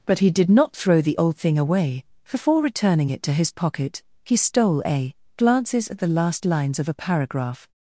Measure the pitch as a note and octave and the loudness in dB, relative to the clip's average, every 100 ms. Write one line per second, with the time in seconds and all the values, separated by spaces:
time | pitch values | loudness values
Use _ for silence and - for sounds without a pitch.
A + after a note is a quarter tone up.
0 | - F#3+ G3 E3+ F3 G#3+ D4+ - G3 E3 | 0 2 2 4 4 4 4 -2 2 2
1 | D3+ - E3 D#3 E3+ D3+ C#3+ F#3+ D3+ B2+ | 2 0 -2 0 0 0 0 0 -2 -4
2 | - - _ C4 - D#4+ D4 - G#3 D#3+ | -12 -20 _ -4 0 0 0 0 0 2
3 | C#3 C3+ - C#3+ E3+ - E3 - C3+ - | 0 -2 -4 -2 -2 -2 -6 -4 -8 -8
4 | _ - - A#3 - B3 A3 D3 - C#3+ | _ -20 -4 -2 0 0 2 0 0 -2
5 | C3 - - - A#3 B3+ A#3+ A#3+ A3 G3 | -4 -10 -20 0 2 2 0 -4 -4 -4
6 | F3 E3 E3+ - F#3 D#3+ C#3 C#3 D3 C#3+ | -2 0 0 -2 -2 -2 -2 -4 -6 -6
7 | - E3 C3+ C#3 B2 B2 - _ _ | -4 -2 -2 -4 -6 -10 -18 _ _